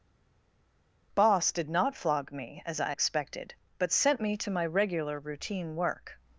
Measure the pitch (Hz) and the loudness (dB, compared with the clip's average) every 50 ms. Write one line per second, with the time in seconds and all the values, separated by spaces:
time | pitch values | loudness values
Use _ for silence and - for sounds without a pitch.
0 | _ _ _ _ _ _ _ _ _ _ _ _ _ _ _ _ _ _ _ _ | _ _ _ _ _ _ _ _ _ _ _ _ _ _ _ _ _ _ _ _
1 | _ _ - - 208 226 208 180 - - - 175 160 143 165 175 202 269 - - | _ _ 4 6 6 6 6 4 2 0 0 -2 -2 0 2 2 2 2 0 0
2 | - 165 151 147 139 - 139 139 127 - 143 160 - 165 160 156 143 - 143 - | 0 2 2 2 0 -4 -8 -10 -10 -10 -12 -10 -8 -8 -4 -2 -2 -2 -2 -2
3 | - - - 156 143 - - - - - - _ _ _ _ _ 185 175 - - | -4 0 0 -2 -2 -2 -8 -10 -10 -12 -16 _ _ _ _ _ 0 0 2 4
4 | - 277 294 - 214 208 214 214 - 208 190 180 170 165 160 190 214 196 175 165 | 4 4 4 4 0 -2 -2 -2 -2 -2 0 0 0 2 2 2 2 2 0 -2
5 | 151 147 147 147 143 147 147 143 - - 208 185 175 160 156 160 180 160 - - | -2 -2 -4 -6 -6 -8 -8 -8 -6 -6 -4 -4 -4 -4 -2 -2 0 -2 -2 -4
6 | - - - - _ _ - | -12 -20 -20 -20 _ _ -20